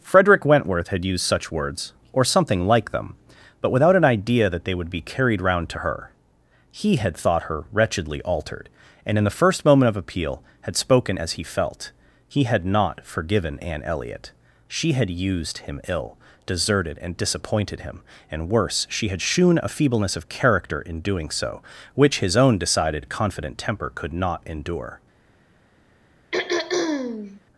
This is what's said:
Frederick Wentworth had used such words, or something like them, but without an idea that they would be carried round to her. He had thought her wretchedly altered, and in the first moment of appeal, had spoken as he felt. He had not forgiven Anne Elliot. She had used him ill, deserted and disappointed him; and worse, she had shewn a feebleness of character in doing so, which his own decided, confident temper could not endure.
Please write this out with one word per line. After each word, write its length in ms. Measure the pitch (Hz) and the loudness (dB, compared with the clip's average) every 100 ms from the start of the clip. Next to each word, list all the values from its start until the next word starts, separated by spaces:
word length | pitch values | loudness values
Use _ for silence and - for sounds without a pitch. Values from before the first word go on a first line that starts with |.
Frederick 420 | - 185 196 190 | 6 6 8 6
Wentworth 460 | 143 147 - 87 85 | 6 4 4 -2 0
had 160 | 95 | -2
used 200 | 92 90 | 0 -2
such 260 | - 92 - | 0 -2 -2
words, 420 | 80 71 71 - _ _ | -4 -4 -6 -12 _ _
or 140 | 131 | 0
something 400 | 127 190 160 92 | 2 2 2 0
like 260 | 92 117 - | 4 2 2
them, 240 | - 53 - _ - - _ | -6 -8 -16 _ -20 -20 _
but 100 | 110 | 0
without 240 | 127 160 | 4 6
an 100 | 185 | 6
idea 440 | 151 110 107 120 101 | 4 2 2 2 2
that 160 | 85 | 0
they 80 | - | -4
would 160 | 90 85 | -4 -4
be 120 | 87 | -8
carried 400 | - - 131 104 | -8 0 0 2
round 280 | 92 90 82 | 2 0 -2
to 100 | - | -4
her. 340 | - 60 - _ _ _ _ _ _ | -4 -6 -12 _ _ _ _ _ _
He 260 | - 214 156 | -4 0 0
had 200 | 101 80 | 0 0
thought 260 | 95 82 | 0 0
her 220 | - 80 - | -2 -8 -4
wretchedly 480 | 104 110 - 80 76 | 0 0 0 -4 -6
altered, 460 | - 80 - - - _ - _ | -4 -4 -6 -14 -16 _ -20 _
and 140 | - 107 | -2 2
in 60 | |
the 60 | 104 | 2
first 340 | - 185 180 | 4 2 4
moment 240 | 151 139 120 | 6 6 6
of 80 | 104 | 0
appeal, 460 | - 92 76 67 - _ | -8 -6 -4 -6 -14 _
had 140 | - 95 | -6 -6
spoken 420 | - 127 - 95 | 2 2 2 -4
as 160 | 82 | -6
he 100 | - | -8
felt. 500 | - - 87 - - _ _ _ _ | -6 -4 -4 -6 -18 _ _ _ _
He 160 | 143 | -2
had 220 | 120 113 87 | 0 0 2
not 340 | 104 92 - | 0 0 -2
forgiven 540 | - - 82 104 82 - | -10 -8 -2 -2 -2 -6
Anne 220 | 85 76 | -8 -8
Elliot. 500 | 58 78 58 50 - _ _ _ _ | -4 -6 -6 -12 -16 _ _ _ _
She 240 | - 160 | -4 0
had 180 | 131 104 | 0 0
used 480 | 85 95 92 80 - | -2 -2 -2 -4 -10
him 220 | - 71 - | -12 -10 -6
ill, 300 | 85 58 - - _ | -6 -6 -16 -20 _
deserted 540 | - 90 - 101 82 73 | -6 -4 0 0 0 -8
and 180 | 87 87 | -10 -6
disappointed 640 | - 87 - 110 98 - | -4 -4 -2 -2 -2 -8
him; 220 | - 65 _ - _ | -12 -14 _ -20 _
and 200 | 78 82 | -8 0
worse, 360 | 113 85 - - | 2 2 -2 -6
she 180 | - 110 | -4 -4
had 140 | 95 | -4
shewn 360 | - - 180 170 | -2 4 4 4
a 60 | - | 0
feebleness 500 | - 147 117 98 - | -2 0 2 0 -4
of 120 | - | -10
character 540 | - 131 95 - 76 | 0 2 2 0 -8
in 180 | - 82 | -6 -6
doing 300 | 92 95 73 | -4 -4 -4
so, 320 | - 57 - - - - | -6 -6 -8 -16 -20 -8
which 260 | - 143 - | 4 4 4
his 160 | 95 98 | 2 6
own 220 | 135 101 | 6 4
decided, 500 | 82 - 80 76 - | 2 0 0 -2 -8
confident 500 | - 107 - 78 - | -2 -2 -2 -10 -6
temper 320 | - 104 71 | -6 -4 -6
could 180 | - 82 | -6 -8
not 300 | 85 92 80 | -4 -4 -4
endure. 560 | - 78 76 82 60 - _ _ _ _ _ _ _ _ _ _ _ _ _ 349 - 349 320 359 330 285 247 220 202 202 _ | -8 -10 -6 -8 -8 -16 _ _ _ _ _ _ _ _ _ _ _ _ _ -6 -2 -4 -2 -2 -2 -4 -4 -8 -12 -18 _